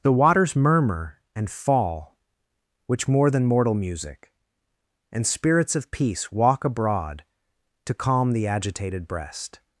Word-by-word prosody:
The 135 - +4
waters 150 +6 +5
murmur, 125 - +1 0.2
and 105 -2 -5
fall 85 - -1 0.8
which 125 - -1
more 140 +2 +4
than 135 -2 +1
mortal 120 -2 +3
music, 85 -8 -7 0.8
and 115 0 -3
spirits 160 +6 +2
of 135 - -7
peace 115 -10 -3
walk 120 +5 +2
abroad 100 -11 -3 0.6
to - - -3
calm 125 -1 0
the 110 -2 -1
agitated 95 -3 -5
breast. 85 -5 -10
115 Hz, 130 wpm, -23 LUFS, 95-135 Hz, 0.8 s, waters